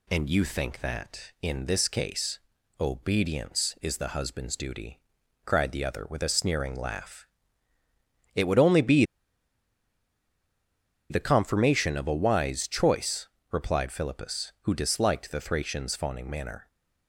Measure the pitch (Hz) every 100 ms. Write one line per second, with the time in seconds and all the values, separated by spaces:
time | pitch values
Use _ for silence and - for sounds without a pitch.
0 | _ 87 71 92 90 - 65 - - 58
1 | - - - _ 85 67 67 95 - -
2 | 50 - - - _ _ _ - 76 64
3 | - 104 85 76 55 - - - 80 -
4 | 65 73 65 - 62 - 69 60 55 -
5 | _ _ _ _ - 85 67 69 67 -
6 | 52 80 80 - 98 78 67 64 64 53
7 | - - - _ _ _ _ _ _ _
8 | _ _ _ - 90 101 160 175 120 147
9 | 110 _ _ _ _ _ _ _ _ _
10 | _ _ _ _ _ _ _ _ _ _
11 | _ 87 - 127 95 104 127 139 85 71
12 | 69 76 107 101 69 65 - - - -
13 | - - - _ _ 85 - 76 65 -
14 | 73 - - - - _ - 80 76 -
15 | 110 80 - 76 - 80 73 73 67 -
16 | 73 64 64 73 64 53 _ _ _ _